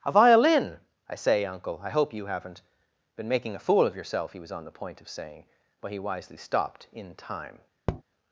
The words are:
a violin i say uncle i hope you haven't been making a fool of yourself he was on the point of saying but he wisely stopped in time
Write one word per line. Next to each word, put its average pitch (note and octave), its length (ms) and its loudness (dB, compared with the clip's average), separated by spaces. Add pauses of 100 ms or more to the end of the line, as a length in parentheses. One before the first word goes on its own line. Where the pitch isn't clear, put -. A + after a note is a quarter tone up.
a C#3+ 80 -2
violin A3+ 680 6 (300)
i - 60 -8
say G#2+ 300 2
uncle F#2 380 -6
i G2 60 -8
hope D3 240 2
you G#2 140 -8
haven't F#2 340 -6 (560)
been A2 100 -8
making A#2+ 280 -2
a F#2 40 -10
fool F#3 260 2
of F#2+ 120 -2
yourself F2 360 -6
he F#2+ 60 -12
was E2+ 120 -12
on E2 140 -8
the D#2 60 -14
point F2 300 -12
of - 80 -20
saying D#2 360 -12 (360)
but G2+ 100 -8
he G2+ 80 -8
wisely F#2 380 -8
stopped - 560 -4
in G2 220 -14
time D2+ 460 -12 (720)